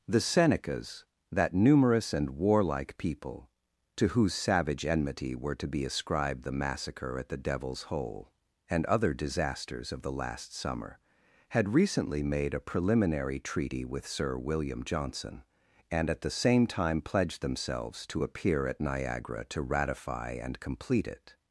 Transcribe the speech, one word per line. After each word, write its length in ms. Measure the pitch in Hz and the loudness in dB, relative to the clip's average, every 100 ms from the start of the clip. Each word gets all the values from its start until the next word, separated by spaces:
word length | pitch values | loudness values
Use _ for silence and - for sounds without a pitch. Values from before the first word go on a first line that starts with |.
| - | 2
The 140 | 107 | 0
Senecas, 840 | - 185 165 101 - 64 57 - _ _ _ | 2 4 6 4 0 -6 -8 -16 _ _ _
that 220 | 90 85 | 0 2
numerous 580 | 92 117 147 127 113 - | 6 8 8 8 4 2
and 200 | 78 71 | 0 0
warlike 680 | 67 98 107 90 69 71 - | 2 4 6 4 0 -4 -4
people, 540 | 87 73 67 - - _ _ _ _ - | -4 -4 -8 -12 -16 _ _ _ _ 2
to 120 | 101 | 2
whose 240 | 120 101 | 6 4
savage 500 | - - 92 76 69 | 2 2 4 2 0
enmity 520 | 76 82 71 67 65 | 2 2 2 -2 -6
were 200 | 62 69 | -4 -4
to 120 | 69 78 | -4 -2
be 180 | 71 | -2
ascribed 580 | 67 - - 80 71 64 | -2 -4 -2 0 0 -2
the 80 | 67 | -4
massacre 680 | 67 69 67 - - 64 64 | -2 -2 -4 -8 -8 -6 -6
at 100 | 64 | -6
the 80 | 69 | -6
Devil's 460 | 69 67 65 65 | -2 -2 -4 -8
Hole, 500 | - 78 60 50 50 _ _ _ _ | -6 -4 -4 -8 -16 _ _ _ _
and 160 | 85 | 0
other 280 | - 107 101 | 2 2 2
disasters 760 | 69 76 87 73 65 - 62 62 | 0 -2 0 -2 -2 -8 -10 -8
of 100 | 69 | -6
the 100 | - | -6
last 440 | 67 62 58 - | -4 -6 -8 -12
summer, 420 | - 78 60 53 - _ _ _ _ _ | -8 -6 -6 -8 -14 _ _ _ _ _
had 260 | 120 98 | 0 4
recently 480 | 131 202 - - 73 | 4 4 2 0 0
made 320 | 73 73 71 | 0 2 0
a 40 | 71 | -2
preliminary 800 | - 92 90 113 95 76 67 69 | -2 0 4 4 4 2 -2 -4
treaty 460 | - 92 67 65 | -4 -4 -2 -4
with 220 | 64 69 - | -4 -6 -6
Sir 300 | - 69 64 | -4 -2 -2
William 460 | 64 80 71 60 | -2 -2 -2 -4
Johnson, 600 | 64 82 69 - - - - _ _ _ _ | -4 -2 -2 -6 -10 -12 -18 _ _ _ _
and 180 | 82 80 | -2 0
at 120 | 80 | 0
the 100 | 76 | -4
same 340 | - 127 123 | 0 4 6
time 360 | 117 - 85 80 | 4 2 0 0
pledged 400 | - 101 87 - | 0 0 0 -2
themselves 680 | 69 64 - 62 58 - - | -6 -4 -4 -6 -6 -10 -8
to 160 | 78 | -4
appear 440 | 71 - - 73 65 | -4 -2 0 0 0
at 140 | - | -2
Niagara 680 | 73 67 64 60 60 57 | -2 -2 -4 -6 -8 -10
to 160 | - 80 | -8 -6
ratify 760 | 65 71 69 65 - 60 60 60 | -2 -2 -2 -4 -6 -8 -6 -8
and 220 | 64 - | -8 -8
complete 480 | - 65 - 123 - | -8 -8 0 0 0
it. 300 | - - _ _ | -10 -18 _ _